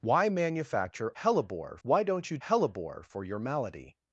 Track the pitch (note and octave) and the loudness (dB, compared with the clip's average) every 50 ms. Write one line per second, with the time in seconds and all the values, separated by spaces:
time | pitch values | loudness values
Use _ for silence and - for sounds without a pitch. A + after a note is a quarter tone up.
0 | - A2 C3 E3 G3+ A3 G3 F3 E3+ E3 E3 D#3+ D3+ - - G#2 F#2 F#2 - - | 2 4 4 4 4 4 2 2 2 0 0 -2 -2 0 0 0 0 -2 -4 -6
1 | A2+ A#2 - - - A3 A#3+ F3 A#2 F#2 G2 E2 D2+ C#2 D2 - - A#2 D3 G3 | -6 -6 -6 0 2 4 4 4 2 0 -6 -8 -8 -10 -12 -10 0 2 2 4
2 | G#3+ F#3+ F#3+ F3+ F3 - E3 C#3 - - A3 A#3+ F#3 A#2+ F#2 G2 E2 D#2 - - | 4 2 -2 -2 -2 -6 -8 -8 0 2 4 4 4 2 0 -4 -8 -8 -10 -12
3 | F2 _ - G2+ G2 F#2 G#2 G#2 A2+ C3 D3 D3+ A#2+ G2 D#2 D2 C2 C2 _ _ | -16 _ -10 -8 -6 -6 -6 -4 -4 -2 -2 -2 -4 -4 -8 -12 -16 -18 _ _
4 | _ _ | _ _